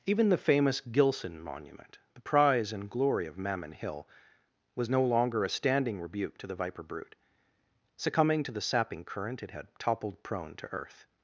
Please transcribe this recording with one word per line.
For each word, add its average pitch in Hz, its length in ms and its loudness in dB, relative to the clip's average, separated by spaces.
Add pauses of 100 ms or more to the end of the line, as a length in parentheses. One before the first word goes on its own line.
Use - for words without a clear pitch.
Even 208 220 4
the 185 80 6
famous 143 440 4
Gilson 120 580 2
monument, 73 600 -12 (160)
the 131 60 -18
prize 131 520 4
and 101 160 -6
glory 120 380 0
of 78 100 -10
Mammon 92 360 -4
Hill, 76 340 -6 (680)
was 120 140 -2
no 131 140 4
longer 120 400 2
a 95 60 0
standing 127 520 0
rebuke 90 380 -6
to 98 100 -12
the 92 80 -6
"viper 90 260 -6
brood"; 80 340 -10 (840)
succumbing 156 460 2
to 131 80 -8
the 104 100 -6
sapping 101 420 -2
current 110 400 -8
it - 80 -12
had - 160 -10 (100)
toppled 113 460 -4
prone 85 320 -6
to - 160 -12
earth. - 340 -10 (180)